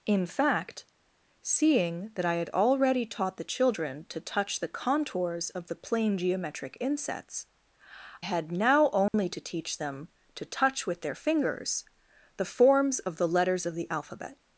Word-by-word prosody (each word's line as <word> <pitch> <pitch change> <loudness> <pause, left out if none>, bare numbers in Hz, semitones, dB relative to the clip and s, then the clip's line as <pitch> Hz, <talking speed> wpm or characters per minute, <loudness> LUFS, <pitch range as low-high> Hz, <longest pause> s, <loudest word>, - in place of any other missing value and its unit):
In 200 -4 +2
fact, 275 +12 0 0.6
seeing 210 - +2
that 180 - -2
I 170 0 +2
had 170 0 -3
already 260 +4 +3
taught 195 -4 -4
the 165 - -6
children 165 - -1
to 160 - -7
touch 200 +4 -2
the 170 - -3
contours 180 - -2
of 180 -2 -9
the 170 - -6
plane 220 -1 0
geometric 180 -7 -3
insets, 285 +3 -4 0.7
had 170 -3 -3
now 265 +11 +5
only 200 -1 +2
to - - -8
teach 165 -2 -5
them 145 +2 -7 0.3
to - - -8
touch 270 -3 +1
with 175 -1 -3
their - - -4
fingers 310 -1 0 0.5
the - - -1
forms 275 +1 +5
of 185 -3 -6
the 175 - +2
letters 180 +1 +2
of 170 -1 -4
the 170 - -6
alphabet. 155 -3 -7
185 Hz, 155 wpm, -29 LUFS, 170-255 Hz, 0.7 s, now